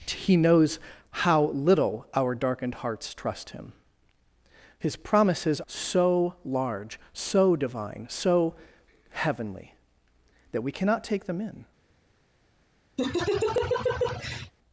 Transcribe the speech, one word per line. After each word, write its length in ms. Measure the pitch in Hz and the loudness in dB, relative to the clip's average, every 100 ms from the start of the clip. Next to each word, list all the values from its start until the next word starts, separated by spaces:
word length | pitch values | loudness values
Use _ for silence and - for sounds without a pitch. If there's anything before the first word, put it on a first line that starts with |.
| - | -8
He 300 | - - 180 | -4 4 6
knows 420 | 165 170 156 - - - _ | 8 6 6 2 -14 -20 _
how 400 | - 175 156 151 | -2 2 4 2
little 520 | 143 151 180 113 107 - | 2 4 4 4 -2 -4
our 220 | 139 127 | 0 0
darkened 400 | 120 131 127 123 | 0 -2 -2 -4
hearts 380 | - 120 107 - | -4 -6 -6 -10
trust 380 | - 117 - - | -6 -6 -6 -14
Him; 220 | - 104 - _ _ _ _ _ _ _ - - _ | -14 -16 -20 _ _ _ _ _ _ _ -20 -20 _
His 160 | 160 | -6
promises 680 | - - 208 208 165 160 147 - | -6 2 4 4 2 -2 -2 -6
so 680 | - - 180 180 180 175 - | -10 -2 2 4 2 0 -4
large, 560 | - 131 131 101 110 - - | -4 -2 -2 -4 -8 -16 -18
so 440 | - - 196 190 165 | -14 0 4 4 4
divine, 500 | 131 120 104 - 117 | 0 -4 -8 -10 -12
so 440 | - 180 175 165 - - _ _ _ _ | -2 2 4 2 -2 -20 _ _ _ _
heavenly, 640 | - 160 127 110 92 - _ _ _ _ _ _ _ _ | -4 -4 -4 -8 -10 -18 _ _ _ _ _ _ _ _
that 100 | 117 | -6
we 100 | 127 | -6
cannot 320 | - 190 226 | -2 0 0
take 220 | - 208 - | -2 -6 -4
them 140 | 175 | -8
in. 260 | 214 - - _ _ _ _ _ _ _ _ _ _ _ _ - 254 349 349 381 440 480 - 480 494 - 480 - - - - _ _ | -8 -12 -20 _ _ _ _ _ _ _ _ _ _ _ _ -6 -4 -2 -2 -2 0 -2 -2 -2 -2 -2 -4 -4 -10 -12 -14 _ _